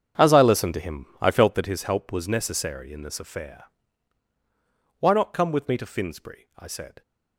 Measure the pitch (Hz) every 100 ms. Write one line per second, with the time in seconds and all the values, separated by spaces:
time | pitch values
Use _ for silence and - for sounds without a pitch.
0 | _ - 156 147 127 104 92 80 90 73
1 | - _ 95 110 107 - 90 90 - 101
2 | - 90 85 113 - 85 82 67 65 76
3 | 73 - 90 - 73 - - _ _ _
4 | _ _ _ _ _ _ _ _ _ _
5 | 170 208 - - 175 147 - 127 104 -
6 | 90 76 - - _ _ 85 - 69 -
7 | _ _ _